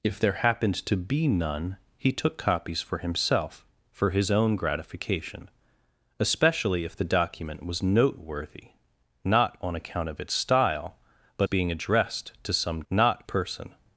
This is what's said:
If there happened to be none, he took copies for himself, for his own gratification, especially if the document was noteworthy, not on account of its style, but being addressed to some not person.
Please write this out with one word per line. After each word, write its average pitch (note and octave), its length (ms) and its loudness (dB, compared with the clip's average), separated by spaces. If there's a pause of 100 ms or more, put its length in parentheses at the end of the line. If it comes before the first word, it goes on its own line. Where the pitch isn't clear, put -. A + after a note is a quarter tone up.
If G#2 160 -2
there G2+ 140 4
happened A2+ 420 2 (100)
to G2 120 2
be C3+ 300 0
none, E2+ 500 0 (200)
he C3+ 140 2
took - 260 -2
copies E2+ 440 -2
for - 160 -6
himself, F2 680 -2 (260)
for - 180 0
his G2 220 2
own A2 240 4
gratification, D#2+ 960 -4 (720)
especially G#2+ 640 2
if D#2+ 100 -8
the - 80 -2
document E2+ 600 -2
was F2 200 -4
noteworthy, F#2 880 0 (520)
not A2 380 2
on F2+ 140 -2
account E2 340 -4
of D2+ 100 -10
its - 140 -6
style, F2 640 0 (400)
but G2 120 2
being F2+ 280 0
addressed - 600 0 (100)
to F#2+ 100 -4
some E2 360 -4
not A2 380 2
person. - 480 -6 (220)